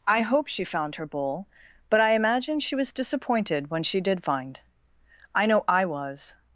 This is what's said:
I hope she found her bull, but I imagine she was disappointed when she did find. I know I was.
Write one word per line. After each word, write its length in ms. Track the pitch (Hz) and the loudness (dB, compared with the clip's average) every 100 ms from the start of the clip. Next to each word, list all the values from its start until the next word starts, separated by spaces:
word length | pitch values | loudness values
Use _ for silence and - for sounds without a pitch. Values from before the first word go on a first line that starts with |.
| - | 2
I 140 | 226 | 2
hope 260 | 220 277 294 | 4 2 0
she 160 | - | -6
found 320 | 180 165 151 | -2 -2 -4
her 100 | 151 | -6
bull, 420 | 156 147 139 151 196 _ - - _ | -6 -4 -4 -4 -10 _ -20 -20 _
but 140 | 214 | 4
I 120 | 220 | 6
imagine 460 | 220 220 254 254 302 | 4 2 0 0 -2
she 140 | - | -2
was 180 | 269 262 | -2 -2
disappointed 760 | - 262 285 - 233 202 151 143 | -2 -2 -2 0 -2 0 -2 -2
when 140 | 160 | -2
she 180 | 165 196 | 0 0
did 220 | 185 185 | 0 0
find. 360 | 156 139 131 - _ _ _ _ _ - - | 0 -2 -4 -16 _ _ _ _ _ -20 -4
I 100 | - | 0
know 180 | 214 214 - | 2 2 4
I 180 | 180 | 2
was. 500 | 190 143 139 139 - - _ | 2 -4 -6 -8 -12 -12 _